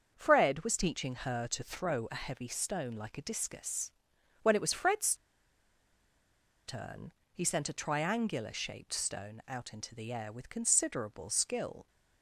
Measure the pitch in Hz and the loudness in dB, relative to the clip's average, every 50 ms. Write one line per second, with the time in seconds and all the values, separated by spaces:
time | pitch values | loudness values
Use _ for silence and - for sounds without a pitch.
0 | _ _ _ - - - 302 262 185 139 135 160 - 233 - - - 170 156 - | _ _ _ -4 6 8 10 10 10 8 6 2 0 0 2 4 2 2 2 0
1 | - 135 127 - - 135 123 120 120 117 - - 123 - - - 180 175 151 120 | -4 -4 -4 -4 -2 -2 -2 -2 -2 -2 -4 -4 -4 -8 -6 -2 0 0 0 0
2 | 113 - 131 - - - 131 - 123 120 - - - - 208 180 139 120 226 214 | 0 -4 -6 -6 -6 -6 -6 -6 -6 -6 -4 -4 -2 -2 -2 -2 -2 -2 -4 -6
3 | 107 110 - - - - 226 - - - - - - - - - - - _ _ | -6 -8 -8 -8 -6 -6 -4 -4 -4 -4 -6 -8 -8 -6 -4 -4 -4 -6 _ _
4 | _ _ _ _ _ _ _ _ - 220 214 202 - - - - - 359 415 427 | _ _ _ _ _ _ _ _ 4 6 6 6 4 0 -2 2 2 2 2 4
5 | - - - - _ _ _ _ _ _ _ _ _ _ _ _ _ _ _ _ | 2 0 0 -2 _ _ _ _ _ _ _ _ _ _ _ _ _ _ _ _
6 | _ _ _ _ _ _ _ _ _ _ _ _ _ - - 107 - - - - | _ _ _ _ _ _ _ _ _ _ _ _ _ -10 -8 -8 -8 -8 -10 -12
7 | - - _ _ _ _ _ - 175 - - 160 143 - 143 - - 160 147 147 | -12 -14 _ _ _ _ _ -2 -2 0 0 0 -2 -2 -6 -6 -2 0 0 0
8 | 156 175 220 240 233 208 - 127 107 104 - - - - - 107 - _ - - | 2 0 0 0 0 0 -2 -2 -4 -4 -6 -6 -6 -6 -8 -12 -8 _ -4 -2
9 | - - - 95 98 104 110 113 - - 131 123 117 - - 110 - - 113 117 | -2 -2 -4 -6 -8 -10 -12 -14 -10 -8 -8 -8 -8 -8 -10 -10 -10 -10 -8 -8
10 | 110 113 120 117 107 107 107 123 - - - 233 233 - - - 330 302 - 139 | -6 -4 -4 -4 -4 -6 -8 -10 -12 -8 -6 -2 4 6 6 6 6 4 -2 -2
11 | 110 104 - - - - - - - - 247 240 160 - - - - _ _ _ | -4 -4 -6 -10 -6 -2 0 0 0 0 0 -2 -2 -4 -6 -10 -18 _ _ _
12 | _ _ _ _ | _ _ _ _